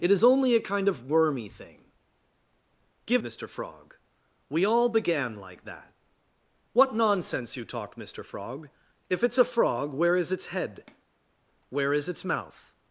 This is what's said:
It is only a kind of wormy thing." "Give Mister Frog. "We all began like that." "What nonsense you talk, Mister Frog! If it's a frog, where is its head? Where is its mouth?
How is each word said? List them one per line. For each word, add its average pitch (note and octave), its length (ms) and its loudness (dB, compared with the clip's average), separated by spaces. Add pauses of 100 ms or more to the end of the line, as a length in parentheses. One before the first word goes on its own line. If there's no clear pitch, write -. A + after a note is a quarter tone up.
It F3 80 2
is F#3+ 140 6
only B3+ 320 6
a - 140 2
kind G3 180 0
of C3 200 -2
wormy D3 400 2
thing." - 440 -18 (1120)
"Give A#3+ 180 2
Mister A2+ 260 -8
Frog. D#2 480 -12 (540)
"We D#3+ 160 0
all A#3 240 2
began D3 460 0
like F#2 280 -16
that." F2 300 -16 (800)
"What B3+ 200 4
nonsense F#3+ 640 0
you A#2 80 -8
talk, A2 320 -10
Mister G#2+ 260 -10
Frog! A#2+ 460 -10 (400)
If F3+ 160 0
it's B3 140 0
a A#3+ 120 4
frog, C#3+ 440 0
where E3+ 220 2
is E3+ 140 0
its F3+ 220 -4
head? A#2+ 320 -6 (840)
Where C#3 240 -2
is D3 160 0
its F3 160 -8
mouth? B2 500 -6 (160)